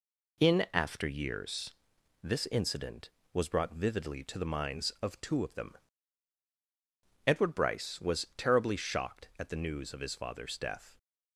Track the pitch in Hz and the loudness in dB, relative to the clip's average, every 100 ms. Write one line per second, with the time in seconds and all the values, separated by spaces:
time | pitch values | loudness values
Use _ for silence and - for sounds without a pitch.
0 | _ _ _ _ 160 175 - 87 76 - | _ _ _ _ 6 8 4 0 -2 -2
1 | 76 71 69 53 50 - - _ _ _ | -4 -2 -4 -4 -6 -8 -8 _ _ _
2 | _ _ 82 117 - 120 95 - 67 57 | _ _ -2 -2 0 0 0 -2 -6 -10
3 | - _ _ 90 82 87 82 80 104 110 | -16 _ _ 0 2 2 0 0 0 0
4 | 78 69 67 95 82 76 71 67 - - | -4 -6 -8 -4 0 0 -2 -2 -4 -2
5 | 104 - - 151 87 - 55 - _ _ | -6 -4 -2 0 0 -4 -8 -10 _ _
6 | _ _ _ _ _ _ _ _ _ _ | _ _ _ _ _ _ _ _ _ _
7 | _ _ - 151 90 - 69 55 - - | _ _ 2 4 2 2 0 0 -8 -4
8 | 87 82 - - 127 123 117 101 - 78 | 0 0 -2 -2 4 4 4 -2 0 -2
9 | 64 - - - 87 82 80 73 65 69 | -2 -8 -20 -10 -6 -2 -2 -4 -6 -8
10 | 67 - 62 58 60 - 64 50 - - | -8 -6 -8 -8 -8 -4 -4 -6 -12 -20
11 | _ _ _ | _ _ _